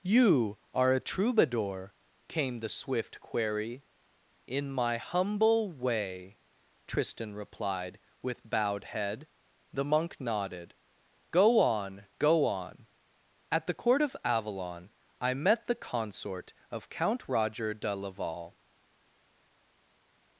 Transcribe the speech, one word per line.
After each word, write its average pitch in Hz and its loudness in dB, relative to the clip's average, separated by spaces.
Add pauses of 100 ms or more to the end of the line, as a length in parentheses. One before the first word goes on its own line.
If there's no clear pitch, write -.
"You 180 4 (160)
are 127 4
a 131 4
Troubadour?" 120 0 (340)
came 131 -2
the 110 -6
swift - -2
query. 113 -4 (640)
"In 139 -4
my 120 2
humble 208 2
way." 101 -2 (480)
Tristan 113 -2
replied 98 -4 (240)
with 123 -6
bowed 104 0
head. 110 -4 (440)
The 135 -2
monk 156 0
nodded. 98 -4 (580)
"Go 214 6
on 104 0 (120)
go 151 4
on!" 95 -6 (640)
"At 160 0
the 175 -2
court 254 4
of 294 0
Avalon 95 -2 (300)
I 127 0
met 180 2
the 240 0
consort 104 -6 (160)
of 113 -8
Count 208 -2
Roger 110 0
de 107 -4
Laval. 92 -6 (1800)